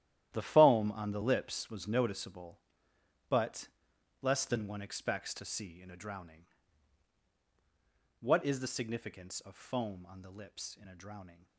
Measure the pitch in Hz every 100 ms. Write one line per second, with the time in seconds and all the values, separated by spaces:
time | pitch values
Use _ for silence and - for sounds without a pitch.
0 | _ _ _ 113 - 156 151 113 104 104
1 | 104 101 110 113 - - - 107 101 117
2 | 120 95 - 90 85 85 _ _ _ _
3 | _ _ _ 123 113 - - _ _ _
4 | _ _ 131 135 - 117 104 104 101 -
5 | - 98 - - 104 - 98 85 92 90
6 | 107 98 87 80 87 _ _ _ _ _
7 | _ _ _ _ _ _ _ _ _ _
8 | _ _ 113 170 139 131 127 - 110 117
9 | 107 95 92 - 98 - - 127 110 92
10 | 90 92 92 98 101 - - - 98 90
11 | 95 104 90 85 90